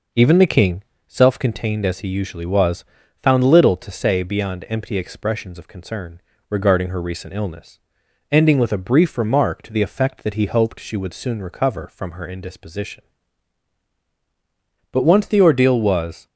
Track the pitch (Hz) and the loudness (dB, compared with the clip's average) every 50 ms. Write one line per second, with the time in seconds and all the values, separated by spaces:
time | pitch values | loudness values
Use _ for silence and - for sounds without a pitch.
0 | _ _ _ 120 120 131 165 185 190 - - - 104 92 87 95 _ _ _ _ | _ _ _ 2 4 4 6 4 4 4 4 2 2 2 0 -6 _ _ _ _
1 | _ _ _ - 127 131 - - - 120 110 - - 110 107 107 101 92 92 - | _ _ _ 4 4 4 4 0 -4 -4 -4 -4 -6 -4 -4 -2 -2 -2 -2 -4
2 | - 95 92 98 98 - - 85 85 87 95 101 92 87 87 - _ _ _ _ | -6 -4 -4 -4 -4 -6 -8 -8 -6 0 2 2 2 2 0 -4 _ _ _ _
3 | _ _ _ _ - 135 131 127 127 131 156 175 - 110 92 - - 101 - - | _ _ _ _ 0 2 2 4 4 6 6 6 6 6 2 0 -6 -16 -12 -4
4 | - 113 95 92 92 92 101 101 101 98 92 90 - - 110 110 - - 107 95 | -2 0 0 0 -2 -2 -4 -4 -4 -4 -6 -8 -8 -6 -6 -6 -6 -6 -6 -6
5 | 90 - - - - 104 - - - 98 87 90 80 _ - 90 - - 113 104 | -6 -8 -14 -6 -4 -4 -4 -4 -8 -14 -14 -14 -16 _ -18 -18 -12 -10 -8 -8
6 | 92 85 85 85 _ _ _ _ _ _ 104 101 98 101 95 87 90 90 90 90 | -8 -10 -14 -18 _ _ _ _ _ _ -6 0 2 2 2 2 0 -4 -6 -6
7 | 87 87 85 - - 80 90 104 107 92 80 - _ - _ _ _ _ _ _ | -6 -6 -8 -8 -10 -10 -6 -6 -6 -6 -8 -10 _ -20 _ _ _ _ _ _
8 | _ _ _ _ _ _ 143 156 160 156 147 135 123 - 107 92 92 110 123 151 | _ _ _ _ _ _ 2 4 4 4 4 2 2 0 -2 -6 -2 2 2 2
9 | 180 - - - 110 107 127 143 127 90 82 _ - - 107 110 101 - - - | 2 2 0 -4 -2 0 0 0 0 0 -4 _ -12 -6 -2 -2 -2 -2 -2 -2
10 | 131 135 - - _ 107 95 104 107 95 - 117 113 113 - - - - - 101 | -2 -2 -2 -6 _ -6 -2 -2 -4 0 2 0 0 0 -2 -12 -12 -8 -6 -6
11 | 95 90 - - - 127 117 107 95 87 - - 135 135 107 82 80 - _ _ | -6 -6 -10 -8 -8 -6 -6 -6 -8 -10 -6 -2 -2 -2 -2 -6 -12 -12 _ _
12 | 98 90 82 90 90 80 92 95 90 92 - - - 82 82 98 104 - - - | -10 -10 -8 -10 -10 -10 -10 -10 -12 -12 -14 -14 -20 -10 -8 -8 -8 -8 -10 -18
13 | _ _ _ _ _ _ _ _ _ _ _ _ _ _ _ _ _ _ _ _ | _ _ _ _ _ _ _ _ _ _ _ _ _ _ _ _ _ _ _ _
14 | _ _ _ _ _ _ _ _ _ _ _ _ _ _ _ _ _ _ - 131 | _ _ _ _ _ _ _ _ _ _ _ _ _ _ _ _ _ _ -4 0
15 | 131 156 185 208 202 - 214 202 190 170 139 123 127 131 127 120 110 101 95 87 | 2 4 4 4 2 0 2 4 4 4 4 4 2 2 2 2 2 2 0 0
16 | 82 85 80 - _ _ _ | -2 -4 -10 -14 _ _ _